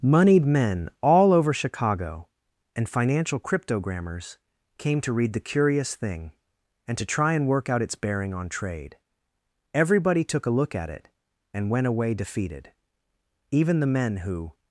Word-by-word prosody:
Moneyed 170 +4 +7
men 105 - +1
all 180 +7 +8
over 165 -4 +5
Chicago 95 - -3 0.5
and 115 -1 -3
financial 140 +4 0
cryptogrammers 90 - -5 0.4
came 150 0 0
to 130 -3 -3
read 115 -1 0
the - - -6
curious 145 -2 +1
thing 80 -8 -8 0.6
and 120 0 -5
to 110 - -4
try 150 +9 +1
and 150 -4 0
work 135 -1 0
out 120 -2 +1
its - - -4
bearing 100 -2 -4
on 90 -1 -8
trade. 85 -6 -8 0.8
Everybody 175 +1 +3
took 150 -4 -3
a 120 - +1
look 145 +3 0
at 85 -6 -6
it 75 - -14 0.4
and 100 0 -4
went 125 +3 +1
away 115 -1 -1
defeated. 95 - -7 0.8
Even 160 +3 +3
the 140 -3 +1
men 120 -6 -1
who 85 -4 -8
120 Hz, 155 wpm, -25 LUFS, 95-145 Hz, 0.8 s, all